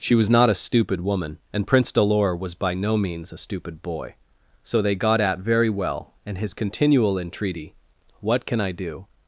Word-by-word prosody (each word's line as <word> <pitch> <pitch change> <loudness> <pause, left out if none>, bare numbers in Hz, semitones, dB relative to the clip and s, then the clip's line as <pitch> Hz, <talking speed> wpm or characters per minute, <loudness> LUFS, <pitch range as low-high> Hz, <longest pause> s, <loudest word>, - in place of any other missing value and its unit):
She 120 - +4
was 110 -1 +3
not 120 0 +7
a 105 - +3
stupid 95 -1 +1
woman, 90 -5 -3 0.2
and 105 -1 -2
Prince 130 -2 +4
Dolor 105 -3 +3
was 90 0 -7
by 90 0 -1
no 105 +4 0
means 90 -3 -4
a - - -12
stupid 85 -6 -7
boy; 85 -3 -7 0.5
so 115 - +1
they 100 -1 +1
got 110 +3 +2
at 95 -4 +1
very 115 +3 +2
well, 100 -3 -4
and 105 -2 -7
his 105 -2 -4
continual 110 -2 +2
entreaty, 90 -2 -6 0.5
"What 120 +4 0
can 115 -2 -1
I 95 -2 -1
do? 90 +1 -8
100 Hz, 195 wpm, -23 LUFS, 90-110 Hz, 0.5 s, not